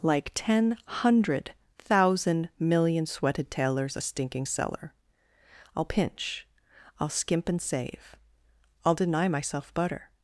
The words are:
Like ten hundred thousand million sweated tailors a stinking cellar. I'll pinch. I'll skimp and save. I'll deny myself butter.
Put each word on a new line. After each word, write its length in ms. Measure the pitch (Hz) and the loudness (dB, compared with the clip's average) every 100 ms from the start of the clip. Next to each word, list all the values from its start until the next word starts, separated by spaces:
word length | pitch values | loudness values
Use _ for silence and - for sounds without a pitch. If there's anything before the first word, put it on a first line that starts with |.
Like 300 | 160 147 - | 2 0 -2
ten 440 | - - 220 226 233 | -6 0 2 2 -2
hundred 640 | - - 240 233 202 139 - - _ - | -8 0 4 4 4 -2 -6 -18 _ -20
thousand 720 | - 202 185 185 185 165 165 _ | 0 4 4 4 0 0 -2 _
million 460 | 165 170 165 165 | 2 4 4 2
sweated 460 | 160 - 139 143 139 | -2 -2 -2 -2 -6
tailors 440 | - 135 131 135 | -2 0 0 -4
a 60 | - | -6
stinking 480 | - - 131 127 135 | -8 -6 -6 -6 -6
cellar. 480 | - - - 156 _ _ _ _ _ _ - - - | -4 -4 -4 -12 _ _ _ _ _ _ -20 -12 -8
I'll 100 | |
pinch. 640 | 160 - 143 - - - - _ _ - - _ | -2 0 -2 -4 -10 -10 -16 _ _ -20 -20 _
I'll 100 | 151 | -6
skimp 400 | - - 165 185 | -4 -2 -2 0
and 120 | 175 | -2
save. 540 | - 139 123 - - - _ _ _ _ _ _ | -2 -4 -4 -12 -20 -20 _ _ _ _ _ _
I'll 100 | 165 | 0
deny 320 | 165 180 160 185 | 2 2 2 0
myself 460 | 143 - 143 - | 0 -4 -8 -6
butter. 360 | - 175 - - _ | -4 -2 -4 -12 _